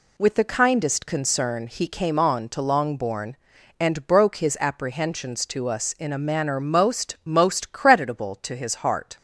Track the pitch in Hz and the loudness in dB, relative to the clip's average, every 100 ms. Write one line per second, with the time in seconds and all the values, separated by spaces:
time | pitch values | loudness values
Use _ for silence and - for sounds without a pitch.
0 | _ _ 208 - 220 - 247 254 156 - | _ _ 2 2 0 4 4 4 0 -2
1 | - 156 135 - 123 117 117 - 170 - | -4 -4 -2 0 -2 -2 -8 -6 -6 -2
2 | 175 151 160 123 113 - 135 139 147 139 | -2 2 2 0 -4 -4 0 0 0 -4
3 | 120 110 107 127 _ _ - _ 165 156 | -4 -4 -8 -12 _ _ -20 _ -2 -2
4 | - 180 208 - 156 - 147 - 131 131 | 4 4 4 2 -2 0 -4 -2 -8 -4
5 | 160 165 127 120 - 139 123 107 - - | -4 -4 -8 -8 -8 -6 -4 -4 -6 -6
6 | 151 139 147 156 151 135 143 165 208 247 | -6 -4 -2 -2 -2 -2 0 2 2 0
7 | - - 160 160 185 - - - 269 247 | -8 -10 0 4 4 2 -8 2 6 6
8 | 123 117 104 98 - 123 120 - 139 95 | 4 -4 -6 -8 -10 -8 -6 -2 -2 -2
9 | - - | -4 -20